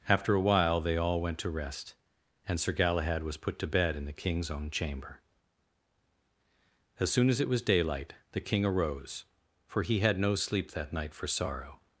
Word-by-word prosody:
After 100 0 +4
a 95 - +4
while 90 -4 +4
they 85 0 0
all 85 0 +1
went 85 -1 -3
to 95 - -2
rest, 75 -4 -7 0.5
and 85 - -1
Sir 85 - +1
Galahad 85 -3 +1
was 75 -1 -5
put - - -6
to - - -3
bed 85 -4 +2
in 75 -1 -7
the 75 - -8
king's 85 +1 -3
own 75 -1 -6
chamber. 70 -3 -5 1.8
As - - +1
soon 125 +1 +5
as 125 - +3
it - - +1
was 125 -2 +2
daylight 80 -6 +1 0.2
the - - -3
king 100 -1 0
arose, 80 -9 -2 0.4
for - - -1
he 115 -3 +1
had 105 -1 +4
no 100 +1 +2
sleep 100 0 -1
that 75 0 -7
night 75 -2 -5
for - - -8
sorrow. - - -3
85 Hz, 190 wpm, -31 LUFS, 75-95 Hz, 1.8 s, soon